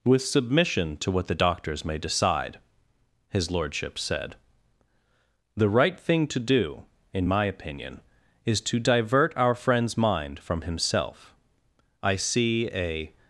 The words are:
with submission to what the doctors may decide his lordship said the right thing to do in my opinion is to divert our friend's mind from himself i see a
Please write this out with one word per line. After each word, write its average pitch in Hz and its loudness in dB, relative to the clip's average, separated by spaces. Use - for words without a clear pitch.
with 131 6
submission 120 0
to - -2
what 92 0
the 90 0
doctors 82 0
may 78 -4
decide 78 -2
his 90 -2
lordship 76 -4
said - -6
the 107 4
right 147 2
thing 165 2
to - -4
do 113 0
in 92 0
my 101 2
opinion 71 -8
is 110 0
to - -2
divert 123 2
our 123 2
friend's 117 0
mind 80 0
from 82 -4
himself 82 -4
i 98 2
see 117 0
a 82 -4